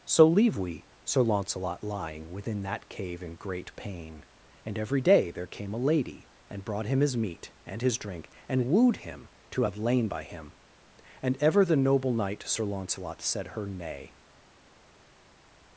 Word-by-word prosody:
So 160 -1 +9
leave 205 +7 +5
we 85 -4 -6 0.2
Sir 135 - +3
Launcelot 100 -5 0
lying 80 -6 -6
within 100 +2 -5
that 95 - -6
cave 90 -3 -8
in 85 -1 -9
great 90 +1 -8
pain; 80 -6 -11 0.4
and 110 0 -6
every 130 +5 0
day 180 - +6
there 90 +1 -7
came 100 +1 -8
a 120 +3 -3
lady 150 -2 0 0.2
and 100 -1 -10
brought 105 0 -4
him 135 +2 +2
his 140 -5 +2
meat 100 -7 -5
and 115 - -8
his 125 -2 +2
drink, 90 -6 -10 0.2
and 130 -1 +2
wooed 220 - +4
him, - - -12 0.2
to - - +1
have 105 -1 -1
lain 120 +1 +2
by 90 -6 -4
him; 75 -1 -13 0.7
and 130 0 0
ever 175 +7 +6
the 165 -3 +4
noble 135 -2 +3
knight, 105 -2 -2
Sir 110 - +1
Launcelot, 95 -4 -4
said - - 0
her 105 -2 -7
nay. 90 -5 -9
105 Hz, 170 wpm, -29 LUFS, 90-130 Hz, 0.7 s, So